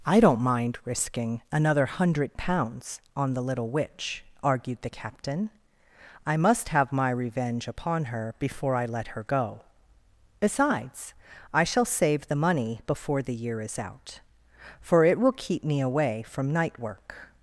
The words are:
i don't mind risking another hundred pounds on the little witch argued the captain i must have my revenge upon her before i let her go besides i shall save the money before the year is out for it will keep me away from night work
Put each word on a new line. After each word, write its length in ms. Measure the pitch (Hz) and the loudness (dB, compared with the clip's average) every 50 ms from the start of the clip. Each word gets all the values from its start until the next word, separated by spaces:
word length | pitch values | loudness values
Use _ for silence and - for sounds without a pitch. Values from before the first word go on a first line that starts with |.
| - | 2
i 140 | 143 175 226 | 6 8 8
don't 220 | 226 180 127 110 | 8 8 6 6
mind 380 | 123 127 123 120 120 120 120 - _ | 2 2 2 2 0 -2 -4 -6 _
risking 600 | 123 123 - - - - 123 117 113 117 113 - _ | -8 -4 -4 -4 -4 -4 -4 -4 -4 -4 -6 -6 _
another 340 | - 151 151 156 151 147 135 | 0 2 2 4 4 2 2
hundred 500 | - - - 185 175 160 147 143 120 _ | 0 0 0 2 2 2 2 0 -2 _
pounds 640 | - - - 180 175 127 113 123 127 - - - - _ _ _ | -4 -2 0 0 0 0 -2 -6 -12 -12 -14 -14 -16 _ _ _
on 200 | 139 139 131 127 | -2 -2 0 0
the 80 | 127 123 | -2 -2
little 260 | 131 131 123 117 113 | -2 -2 -2 -4 -2
witch 560 | 123 156 - - - - - - - - - - - - - | -2 -2 -2 -4 -6 -10 -8 -8 -8 -10 -12 -20 -16 -2 0
argued 380 | 143 131 123 - 131 123 - | 0 0 0 -2 -6 -8 -6
the 80 | - 123 | -8 -10
captain 640 | - - - 110 - - - 143 139 170 214 214 _ _ _ _ _ _ _ _ _ - - - - - - | -10 -8 -10 -12 -10 -8 -8 -6 -4 -4 -4 -6 _ _ _ _ _ _ _ _ _ -20 -20 -20 -20 -8 -2
i 120 | 147 151 | -2 0
must 320 | 156 165 202 233 - - - | 4 4 4 4 2 0 0
have 220 | 156 147 135 - | 2 2 2 2
my 200 | 139 135 135 127 | 0 0 0 0
revenge 560 | 123 123 123 120 113 131 123 120 120 120 - | 0 -2 -4 -4 -2 -2 -2 -2 -2 -4 -6
upon 380 | - 127 - - 170 165 165 156 | -8 -10 -6 -4 -2 -2 -2 -2
her 280 | 117 120 113 110 113 - _ | -4 -4 -6 -6 -6 -6 _
before 340 | 143 135 - - - 135 131 | -6 -6 -4 -4 -2 0 0
i 140 | 123 120 | 0 -2
let 220 | 113 117 117 110 - | -2 -4 -6 -6 -6
her 180 | - 117 107 | -8 -10 -4
go 400 | - 139 135 120 101 95 107 - _ _ _ _ _ _ _ _ _ _ _ _ _ _ _ | -2 0 0 0 -2 -6 -12 -20 _ _ _ _ _ _ _ _ _ _ _ _ _ _ _
besides 760 | 208 208 - - 277 302 240 127 117 127 - - - - - - - - - - - - | -2 0 2 2 2 2 2 -2 -4 -8 -14 -14 -16 -16 -18 -20 -20 -20 -20 -20 -16 -2
i 120 | - 151 170 | 2 2 2
shall 200 | - - 247 240 | 4 2 2 2
save 440 | - - - 180 151 151 147 - - | 2 2 2 2 2 2 0 0 -2
the 80 | 147 | -2
money 440 | 143 151 175 180 143 117 113 113 107 - | 2 2 2 2 0 -2 -4 -6 -8 -4
before 360 | - 143 - - - 143 139 | -4 -4 -4 -2 -2 -2 -2
the 120 | 127 - 123 | -2 -4 -6
year 260 | 113 117 120 117 110 | -6 -4 -4 -4 -4
is 160 | 110 110 - | -6 -8 -8
out 440 | - 107 95 104 - _ - - - - _ _ _ _ _ _ - - - - - | -8 -10 -10 -12 -16 _ -20 -20 -20 -20 _ _ _ _ _ _ -20 -20 -20 -20 -20
for 240 | - - 180 165 160 | -2 2 4 6 6
it 140 | 170 175 - | 6 6 6
will 160 | 233 262 247 | 4 2 2
keep 300 | - - - 185 - - | 0 -4 -4 -4 -2 0
me 160 | 156 147 139 | 0 0 0
away 420 | 135 127 127 151 151 123 107 110 | 0 0 2 2 0 0 -2 -4
from 300 | 113 - - - 135 139 | -8 -8 -6 -4 -2 0
night 260 | 151 165 165 156 - - | 0 0 -2 -2 -4 -8
work 540 | 120 107 98 - _ - - - - - _ _ | -10 -10 -10 -12 _ -20 -18 -18 -20 -20 _ _